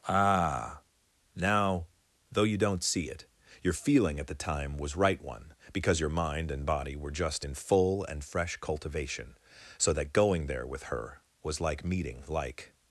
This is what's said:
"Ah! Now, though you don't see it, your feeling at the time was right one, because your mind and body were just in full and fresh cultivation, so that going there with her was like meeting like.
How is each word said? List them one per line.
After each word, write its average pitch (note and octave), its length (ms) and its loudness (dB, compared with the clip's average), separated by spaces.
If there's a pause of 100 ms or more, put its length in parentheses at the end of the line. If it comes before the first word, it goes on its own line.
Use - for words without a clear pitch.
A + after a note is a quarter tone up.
"Ah! F2+ 720 2 (540)
Now, G2 520 2 (440)
though G#2 120 4
you G#2+ 140 2
don't G2 260 2
see E2 260 -2
it, - 180 -14 (340)
your F2 120 2
feeling F#2+ 480 4
at C2+ 80 -6
the - 80 -6
time D2 420 -4
was D2 180 -6
right F#2+ 260 4
one, C2 320 -12 (200)
because F2+ 260 2
your D2+ 100 0
mind D#2 420 -2
and C#2 140 -4
body C#2+ 300 -2
were D2 160 -8
just D2+ 340 -2
in C#2+ 120 -6
full F#2+ 500 2
and D2 180 -8
fresh E2+ 340 -4
cultivation, D2+ 800 -6 (420)
so E2+ 140 4
that D2+ 200 -2
going F#2+ 340 4
there B1+ 200 -4
with C2 180 -10
her A#1 380 -8 (200)
was D#2 180 -4
like D#2 240 -2
meeting E2+ 420 -2
like. D2 460 -6 (180)